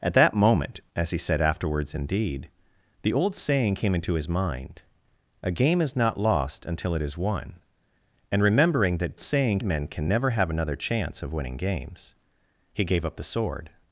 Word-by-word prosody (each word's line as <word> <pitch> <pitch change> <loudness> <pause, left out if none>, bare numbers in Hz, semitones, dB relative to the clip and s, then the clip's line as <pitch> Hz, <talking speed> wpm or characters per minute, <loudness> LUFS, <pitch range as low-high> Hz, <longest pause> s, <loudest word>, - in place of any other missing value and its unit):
At - - 0
that - - +8
moment, 105 -7 +3
as 85 -1 0
he 85 - 0
said 85 -2 +2
afterwards 75 -2 0
indeed, 80 -1 -3 0.5
the - - +1
old 195 +2 +1
saying 130 -9 +2
came 100 -1 0
into 85 0 -1
his 80 -2 -2
mind, 85 -7 -4 0.6
"A 90 - -1
game 150 - +3
is 145 -4 -1
not 115 -4 +1
lost 75 -10 0
until 85 0 -3
it 80 - -2
is 75 0 -5
won," 90 -1 -4 0.7
and 100 - +2
remembering 105 - +4
that 85 0 -5
saying 130 -9 +2
men 75 -8 -2
can 75 0 -5
never 120 +8 +2
have 95 -7 +1
another 80 -2 -2
chance - - -3
of - - -7
winning 65 -5 -5
games, 95 +1 -5 0.6
he 100 - 0
gave 85 -2 0
up 80 - -5
the - - -7
sword. - - -2
90 Hz, 180 wpm, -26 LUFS, 80-105 Hz, 0.7 s, that